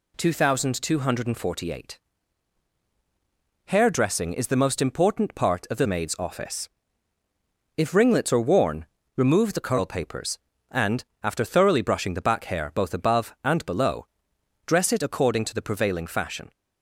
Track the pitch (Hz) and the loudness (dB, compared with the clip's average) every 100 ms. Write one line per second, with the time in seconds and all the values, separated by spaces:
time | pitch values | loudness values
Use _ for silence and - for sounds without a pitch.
0 | _ - 170 156 147 131 135 123 - 156 | _ -2 -2 2 2 2 0 -4 -2 -2
1 | 131 120 117 113 92 82 85 69 - - | 0 -2 -2 -4 -4 -4 -6 -8 -12 -20
2 | _ _ _ _ _ _ _ _ _ _ | _ _ _ _ _ _ _ _ _ _
3 | _ _ _ _ _ _ - 190 233 165 | _ _ _ _ _ _ -2 2 2 2
4 | 104 - 85 87 120 131 135 - 131 - | 0 -2 -4 -4 -2 2 2 0 -2 2
5 | 185 - 208 - 110 90 - 117 127 87 | 0 2 -4 0 0 0 -4 -2 0 0
6 | 80 - 87 - - - - _ _ _ | -4 -6 -6 -8 -10 -10 -12 _ _ _
7 | _ _ _ _ _ _ _ - 156 180 | _ _ _ _ _ _ _ -4 2 4
8 | 247 170 - 120 117 185 92 78 - _ | 6 4 4 2 4 4 4 -2 -12 _
9 | _ - 131 170 226 185 - 127 95 92 | _ 2 4 4 2 -2 -2 -2 -2 -4
10 | 76 - - - _ _ _ - 104 120 | -6 -8 -8 -10 _ _ _ -2 0 -2
11 | - _ 104 - 113 180 196 147 104 95 | -6 _ -6 -4 0 4 4 2 0 -2
12 | 101 87 123 113 - 87 73 104 95 90 | -2 -2 0 -2 -2 -6 -2 -2 -2 0
13 | 113 117 113 - 131 170 - 92 127 62 | 2 0 -2 -6 -2 -2 -2 -2 0 -2
14 | - _ _ _ _ _ - 165 180 226 | -12 _ _ _ _ _ 0 0 2 -2
15 | 143 - 127 113 107 - - 104 104 87 | -2 2 2 2 -2 -6 -6 -2 0 -2
16 | 82 - 82 - - _ _ _ | -4 -6 -6 -10 -14 _ _ _